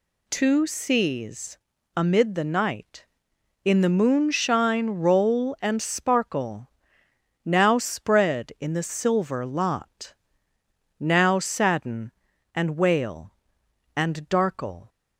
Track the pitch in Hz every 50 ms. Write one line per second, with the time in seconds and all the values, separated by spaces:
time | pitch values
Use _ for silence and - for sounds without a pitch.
0 | _ _ _ _ _ _ - - 269 262 277 294 311 311 - - - - 262 240
1 | 202 151 131 120 113 110 110 - - - - _ _ _ _ _ _ _ _ 165
2 | 170 175 185 208 247 220 190 175 151 151 160 185 214 196 123 107 - _ - -
3 | _ _ _ _ _ _ _ _ _ _ _ _ _ 196 196 190 185 175 180 185
4 | 214 247 269 285 302 302 294 - - - 233 226 233 226 226 226 226 220 208 180
5 | 165 175 185 190 202 220 233 240 247 262 - _ - 214 220 220 - - - -
6 | _ 262 247 240 226 _ - 143 127 113 107 104 123 _ _ _ _ _ _ _
7 | _ _ _ _ _ _ _ _ _ 170 175 180 196 214 233 247 - - - -
8 | _ - 214 208 202 170 139 120 113 - - _ 147 151 160 170 165 - - -
9 | - 233 226 220 175 139 139 123 123 127 131 165 185 185 151 107 - _ _ _
10 | - - _ _ _ _ _ _ _ _ _ _ _ _ _ _ _ _ _ _
11 | 147 156 170 175 180 185 190 190 - - - - 220 190 175 151 _ 123 113 113
12 | 113 113 _ _ _ _ _ _ _ _ _ 165 170 165 151 151 185 180 170 151
13 | 127 107 82 78 80 101 _ _ _ _ _ _ _ _ _ _ _ _ _ 143
14 | 156 165 156 156 151 _ 190 185 185 190 - - - 104 87 87 - _ _ _
15 | _ _ _